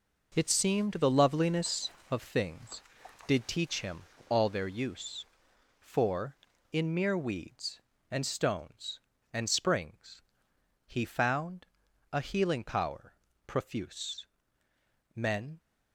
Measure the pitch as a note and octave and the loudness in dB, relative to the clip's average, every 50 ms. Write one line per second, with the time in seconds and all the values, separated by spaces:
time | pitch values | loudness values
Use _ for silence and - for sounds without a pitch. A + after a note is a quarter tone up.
0 | _ _ _ _ _ _ - D#3+ D#3+ - - - - F#3+ G3 G#3 G#3 G#3 F#3+ F3 | _ _ _ _ _ _ -2 -2 0 2 0 2 2 2 2 2 0 0 0 4
1 | D#3 C3+ C3 C#3 C#3+ C#3 D3 D#3 E3 E3+ E3+ E3+ E3+ - - - - - - - | 4 6 8 8 8 8 6 2 2 2 2 0 0 -2 -4 -4 -6 -8 -10 -14
2 | - - C3+ A#2 - - - C3+ G2+ E2+ D#2+ G2+ A2+ - - - - - - - | -6 -4 -4 -4 -4 -2 0 0 0 0 -6 -14 -16 -16 -18 -18 -18 -20 -20 -20
3 | - - - - - - C#3 B2+ A#2 - - E3 E3+ - - - - G2 E2+ F2 | -20 -20 -20 -14 0 2 2 2 2 -2 -2 -2 -2 -2 -4 -6 -6 -6 -8 -10
4 | F2+ - - - - - A#2 A2+ A2 G#2 G2 G2+ F#2+ F#2+ F#2 A2 C3 A#2+ F2 - | -14 -20 -20 -20 -4 2 4 4 4 4 2 -2 -4 -2 -4 -4 -4 -4 -6 -8
5 | - - - - - _ _ _ _ _ _ _ _ _ _ _ _ - - D3 | -12 -10 -10 -12 -14 _ _ _ _ _ _ _ _ _ _ _ _ -4 2 2
6 | A#2+ G2+ F#2 F2 G#2+ C#3 - _ - _ _ _ _ _ - D#3 E3 D#3+ D#3+ F3 | 2 2 2 -2 -4 -8 -10 _ -20 _ _ _ _ _ -2 0 0 2 0 2
7 | F#3+ G3+ G3 F3+ C#3 A#2+ G2+ F2 - - - - - - - - _ _ _ _ | 2 2 0 0 0 -2 -2 -4 -6 -10 -14 -10 -10 -10 -10 -10 _ _ _ _
8 | _ _ B2 C3+ C3+ - - - - C3 G#2 E2+ D#2 - - _ - - - - | _ _ -4 -4 -4 -4 -2 0 0 0 0 0 -6 -12 -18 _ -10 -10 -10 -12
9 | _ _ _ _ _ _ - A#2 A#2 - - - - F#3 F3 G#2+ E2 D#2 - _ | _ _ _ _ _ _ -6 -4 0 0 -2 0 2 2 2 2 0 -6 -16 _
10 | _ - - - _ _ _ _ _ _ _ _ _ _ _ _ _ _ - B2 | _ -20 -20 -20 _ _ _ _ _ _ _ _ _ _ _ _ _ _ -2 -2
11 | A#2 - - - A#2+ B2 C3 C#3+ D#3+ F3 F#3 F3+ - _ _ _ _ _ _ _ | -2 0 2 2 4 4 4 0 -2 -6 -10 -14 -16 _ _ _ _ _ _ _
12 | _ _ - C#3+ - - - G3 G3 F3 D#3+ B2 G#2+ - - G#2+ F2 D2+ C#2+ - | _ _ -4 -4 -2 0 2 2 2 2 2 -2 -2 -2 0 0 0 0 -4 -8
13 | - - _ _ _ _ _ _ _ - - B2 - - - A2+ F2+ - - - | -16 -20 _ _ _ _ _ _ _ -2 -2 -2 -2 -2 -6 -6 -6 -6 -10 -10
14 | - - - - - _ _ _ _ _ _ _ _ _ _ _ _ _ _ _ | -8 -8 -8 -10 -14 _ _ _ _ _ _ _ _ _ _ _ _ _ _ _
15 | _ _ _ A#2 A2+ A2+ G#2+ G2+ A2+ C#3+ D#3+ E3 _ _ _ _ _ _ | _ _ _ -4 -2 0 0 -2 -4 -10 -14 -16 _ _ _ _ _ _